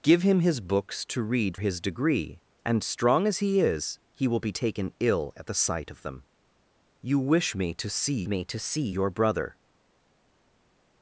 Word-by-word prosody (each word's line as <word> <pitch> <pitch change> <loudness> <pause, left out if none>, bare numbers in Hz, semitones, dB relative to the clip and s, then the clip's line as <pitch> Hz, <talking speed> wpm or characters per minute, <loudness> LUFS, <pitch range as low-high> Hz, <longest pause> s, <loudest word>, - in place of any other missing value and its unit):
Give 170 +4 +7
him 195 -1 +6
his 170 -7 +2
books 100 +1 -2
to 125 - -3
read 110 -5 0
his 95 -3 -2
degree, 90 -1 -1 0.2
and, 115 -2 +1
strong 125 - +3
as 205 - +1
he 195 -1 +2
is, 75 - 0
he 135 - -1
will 115 -2 +1
be 110 -2 -3
taken 105 -3 -3
ill - - +1
at - - -16
the - - -6
sight - - +1
of - - -17
them. 65 0 -11 0.8
You 140 +3 +1
wish 160 +6 +3
me 90 -4 -2
to 105 - -5
see 125 0 0
me 95 -2 -2
to 110 +4 -7
see 130 +1 -2
your 95 +1 -1
brother. 110 +3 0
110 Hz, 180 wpm, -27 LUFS, 95-140 Hz, 0.8 s, Give